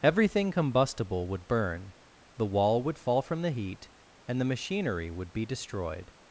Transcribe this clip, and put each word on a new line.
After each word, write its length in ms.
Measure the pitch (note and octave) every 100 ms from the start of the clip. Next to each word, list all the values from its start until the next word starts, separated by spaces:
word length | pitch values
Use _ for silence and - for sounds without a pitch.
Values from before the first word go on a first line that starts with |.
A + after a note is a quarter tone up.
Everything 480 | D3 F3 G#3+ G#3 G3
combustible 760 | F3+ D3+ B2 C3+ - G2+ F#2 F2+
would 200 | F#2+ -
burn, 440 | A#2 G2 E2+ F#2+ - - - - -
the 80 | G#2+
wall 360 | G2 G2+ A#2
would 160 | C3+ D#3
fall 240 | - B2
from 200 | - E3
the 100 | E3+
heat, 400 | B2 G2 - - - - - -
and 120 | B2+
the 60 |
machinery 640 | C3 C3 - G3 E3 F2 E2
would 240 | E2+ F2+
be 120 | A2
destroyed. 680 | A2 C3 - G#2 E2+ E2 - - -